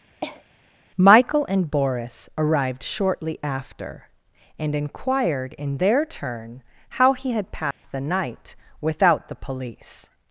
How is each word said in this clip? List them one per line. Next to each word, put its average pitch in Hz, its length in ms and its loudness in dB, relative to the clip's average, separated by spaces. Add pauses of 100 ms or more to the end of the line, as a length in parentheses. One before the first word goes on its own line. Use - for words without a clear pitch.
(960)
Michael 233 500 6
and 185 220 0
Boris 131 680 -2
arrived 143 460 0
shortly 180 580 -2
after, 131 600 -8 (560)
and 151 160 0
inquired 147 800 -2
in 139 200 -4
their 233 280 2
turn 120 560 -8 (260)
how 262 260 4
he 254 180 -4
had 214 180 -2
passed - 400 -6
the 135 100 -4
night 147 540 -4 (280)
without 156 480 2
the 131 60 -8
police. - 760 -10 (200)